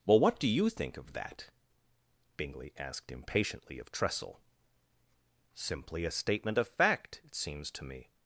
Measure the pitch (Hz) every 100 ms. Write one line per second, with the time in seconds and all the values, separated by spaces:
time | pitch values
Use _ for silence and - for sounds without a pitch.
0 | - 110 180 - 131 117 220 - 67 -
1 | 67 - - - - _ _ _ _ _
2 | _ _ _ - 71 65 69 - 69 -
3 | - 64 - 104 104 - - 65 - -
4 | 98 - - - _ _ _ _ _ _
5 | _ _ _ _ _ - - 78 - 80
6 | 82 - - 104 110 107 117 - 190 170
7 | - - - - - 73 - - 67 65
8 | 64 _